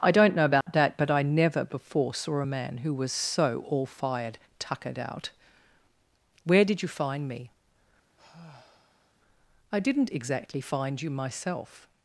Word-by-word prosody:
I 180 - +7
don't 210 -1 +8
know 160 -3 +5
about 140 +4 +3
that, 150 -3 +4
but 150 0 +2
I 145 -1 +4
never 155 +2 +3
before 140 +1 -3
saw 150 -3 -2
a 140 - -1
man 130 -3 -5
who 150 +4 -3
was 130 -1 -3
so 155 -9 +1
all 135 -3 -1
fired 125 -4 -5 0.2
tuckered - - -7
out." - - -7 1.1
"Where 185 +4 +8
did 205 -3 0
you 180 - -2
find 140 -2 -4
me?" 120 -2 -10 2.2
"I 205 -1 0
didn't 275 +2 +2
exactly 135 0 -4
find 135 0 -4
you 160 0 -5
myself. 135 +6 -6
145 Hz, 150 wpm, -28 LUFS, 135-165 Hz, 2.2 s, don't